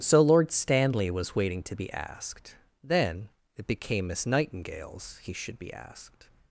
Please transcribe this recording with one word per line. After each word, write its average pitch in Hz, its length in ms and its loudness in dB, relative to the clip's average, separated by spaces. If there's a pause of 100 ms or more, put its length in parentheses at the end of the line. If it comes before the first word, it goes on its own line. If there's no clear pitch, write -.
So - 220 6
Lord 160 280 6
Stanley 131 600 2
was 90 240 -4
waiting 90 260 0
to - 140 -8
be 95 180 -8
asked. - 600 -12 (280)
Then 110 460 0 (260)
it - 120 -10
became 104 400 -2
Miss 87 180 -4
Nightingale's 90 960 -4
he - 100 -10
should - 280 -10
be 90 120 -12
asked. - 600 -18 (200)